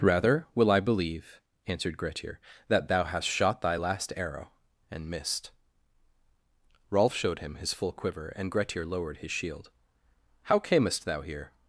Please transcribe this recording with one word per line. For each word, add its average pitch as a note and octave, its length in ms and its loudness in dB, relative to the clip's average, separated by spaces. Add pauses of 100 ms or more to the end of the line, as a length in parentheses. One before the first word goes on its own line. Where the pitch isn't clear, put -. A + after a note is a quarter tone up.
"Rather A2 540 4
will A2 160 6
I G2 80 6
believe," F#2 600 -2 (280)
answered E2+ 280 -4
Grettir, - 440 -8 (300)
"that F#2 180 4
thou F#2 160 4
hast E2 240 -2
shot - 340 2
thy E2+ 140 2
last F2 420 -2
arrow, D#2 360 -8 (380)
and D#2+ 200 -10
missed." - 420 -6 (1400)
Rolf G#2 240 4
showed E2+ 260 -2
him D2+ 160 -10
his D2 180 -6
full F#2 180 -4
quiver, D#2+ 380 -6
and F#2+ 220 -6
Grettir F#2+ 340 -2
lowered E2 320 -4
his - 140 -10
shield. - 400 -8 (720)
"How G#3 140 4
camest C#3+ 460 2
thou D2+ 180 -2
here?" D2 300 -10 (160)